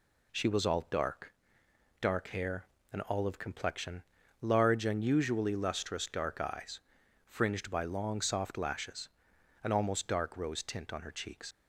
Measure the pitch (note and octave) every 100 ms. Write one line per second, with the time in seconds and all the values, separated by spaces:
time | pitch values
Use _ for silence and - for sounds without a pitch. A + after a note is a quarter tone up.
0 | _ _ _ - A#2 G#2 F#2+ E2+ - E2
1 | C#2 - - _ _ _ _ _ _ _
2 | G2 F#2 - F#2+ F#2 F#2 - _ _ G2+
3 | - G2+ G2+ - G2+ - F2+ - - F2+
4 | - _ _ _ A2+ A2+ A2+ A2+ A2 G#2+
5 | A2+ D3 C3 A2+ G#2 G2+ G2 - - F2+
6 | - F#2 D#2+ - D2+ - - - _ _
7 | _ _ _ - A2 G2+ - F2+ E2+ G2
8 | G#2+ G#2+ - G2+ F#2+ - C#2+ C#2+ - -
9 | - _ _ _ _ _ A2 G#2+ G2+ G2
10 | - F2+ E2 - E2 D#2+ - F#2 E2 D#2
11 | D#2 - - - - -